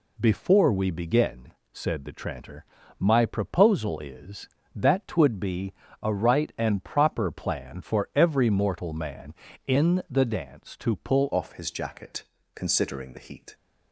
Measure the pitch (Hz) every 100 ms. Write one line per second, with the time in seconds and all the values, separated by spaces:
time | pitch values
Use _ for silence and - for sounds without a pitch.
0 | _ - 113 104 - 202 160 95 95 82
1 | 85 117 - 62 64 _ _ - - 78
2 | 69 - - 67 - 73 - _ - -
3 | 98 117 117 - 98 - 220 175 104 80
4 | 73 71 92 101 - _ _ 104 120 185
5 | - - 147 104 98 90 95 _ - -
6 | 110 101 117 135 151 - 113 104 - -
7 | 156 - 95 - - 76 65 87 - 110
8 | - 143 165 143 120 98 101 87 85 78
9 | 76 - 73 - - - - 135 165 180
10 | - 131 127 101 65 71 - - 123 104
11 | - 135 139 92 - - 82 - 71 -
12 | - - - _ _ - 90 - 98 67
13 | 65 65 - 69 - - _ _ _